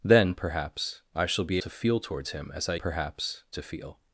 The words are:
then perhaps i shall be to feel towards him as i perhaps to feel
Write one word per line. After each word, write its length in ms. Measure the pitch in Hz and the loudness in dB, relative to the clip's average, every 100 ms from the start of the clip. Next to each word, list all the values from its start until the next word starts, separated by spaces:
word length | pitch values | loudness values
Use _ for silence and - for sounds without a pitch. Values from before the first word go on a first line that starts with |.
then 300 | 101 113 92 | 10 8 8
perhaps 680 | 87 87 78 73 - - - _ | 0 -4 -4 -6 -8 -10 -10 _
i 100 | 82 | -2
shall 200 | 87 - | 0 0
be 140 | 85 92 | 0 0
to 120 | 82 | -2
feel 300 | - 113 117 | -2 2 2
towards 300 | - 71 71 | -2 -6 -6
him 220 | 76 71 | -8 -8
as 140 | 82 - | -6 -4
i 80 | |
perhaps 680 | 85 90 80 76 - - - _ | -2 -2 -2 -4 -4 -8 -8 _
to 60 | - | -12
feel 380 | - 82 - - _ | -8 -10 -12 -16 _